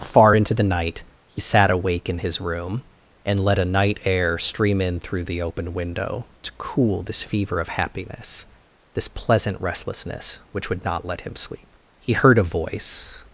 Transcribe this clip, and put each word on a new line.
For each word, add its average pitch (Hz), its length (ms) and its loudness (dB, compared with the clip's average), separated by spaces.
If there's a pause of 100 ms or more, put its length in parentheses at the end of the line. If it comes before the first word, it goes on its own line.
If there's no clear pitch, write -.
Far 107 340 6
into 107 200 2
the 110 100 2
night 87 400 -2 (240)
he - 120 -10
sat 98 300 4
awake 90 400 0
in 87 100 -4
his 85 200 -4
room, 90 420 -6 (420)
and 101 160 0
let 98 180 4
a 90 80 2
night 98 400 2
air 90 320 2
stream 101 440 2
in 90 180 -2
through 90 240 -4
the 87 180 -4
open 85 320 -6
window 90 520 -6 (160)
to - 160 -8
cool 104 440 0
this 92 200 -2
fever 98 380 -2
of 82 80 -4
happiness, - 800 -6 (480)
this - 140 0
pleasant - 520 0
restlessness - 800 -4 (120)
which - 180 -6
would 95 140 -4
not 85 220 -4
let 87 160 -6
him - 140 -10
sleep. - 320 -4 (320)
He 117 140 0
heard 123 240 6
a 101 60 4
voice. - 800 -2 (100)